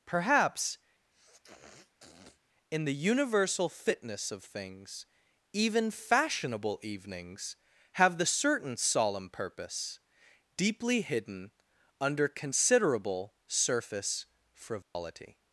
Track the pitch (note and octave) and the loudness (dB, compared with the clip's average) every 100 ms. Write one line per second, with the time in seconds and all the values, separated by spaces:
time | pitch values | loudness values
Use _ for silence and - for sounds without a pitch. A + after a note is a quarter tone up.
0 | - F3 F#3 C#4+ E3+ - - - _ _ | -2 -2 4 6 4 0 -6 -6 _ _
1 | _ _ _ - - C#2 D#2+ - - _ | _ _ _ -20 -20 -20 -20 -20 -20 _
2 | F2+ E2 F#2 _ _ _ _ D#3 D3+ C#3+ | -20 -20 -20 _ _ _ _ -2 -2 0
3 | F3 B3+ C#4 G#3+ F#3+ - E3+ - - - | 2 2 4 2 2 2 -2 0 -2 -2
4 | A#2 G2+ - G2+ - G#2 F#2+ F#2+ G2 - | -6 -8 -8 -8 -10 -10 -10 -12 -16 -16
5 | - _ _ _ _ G3+ A3 A3+ A3+ - | -16 _ _ _ _ 0 2 2 0 -4
6 | - B3+ D#4 - C#3+ A2+ G#2+ G2+ G#2+ G2+ | 2 2 2 -2 -4 -4 -4 -4 -6 -8
7 | G2 F2+ F2 F#2+ - - _ _ _ - | -8 -10 -10 -12 -12 -14 _ _ _ 4
8 | F#3 E3+ E3+ - C#4+ C#4 C#3+ A#2 - C#3 | 4 4 0 2 0 0 -4 -2 0 2
9 | G#2+ G2 F#2 - F#2+ - F2 - - - | 2 0 -8 -8 -8 -8 -10 -8 -10 -12
10 | _ _ - _ _ - G3+ A3 A#3+ B3 | _ _ -20 _ _ 0 0 0 0 0
11 | D#3 B2+ G#2 F#2+ G2 _ _ _ _ _ | 2 -2 -2 -10 -12 _ _ _ _ _
12 | C#3 D3 C#3+ - C#3+ - - B3 F#3+ A#2 | -2 2 0 0 -4 0 4 6 6 2
13 | G2 F#2 G2+ _ _ - - A#2+ - G#2 | 0 -4 -6 _ _ -2 2 0 -2 -6
14 | - - - _ _ - - G#2+ - F2 | -4 -6 -8 _ _ -20 -8 -8 -6 -8
15 | E2+ - - - _ | -8 -10 -20 -20 _